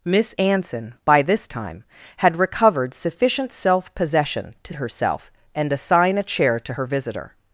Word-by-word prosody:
Miss 200 +6 +1
Anson, 175 - -1
by 150 -1 +6
this 200 +10 0
time, 105 -5 -11 0.3
had 180 -4 +3
recovered 185 - +2
sufficient 250 - 0
self 185 -1 +2
possession 160 -5 -2
to - - -11
herself - - -4 0.2
and 150 -1 -3
assign 175 +7 +3
a 200 - 0
chair 115 -10 +1
to 130 +2 -8
her 130 +1 -5
visitor. 135 +1 -6
170 Hz, 150 wpm, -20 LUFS, 135-190 Hz, 0.3 s, by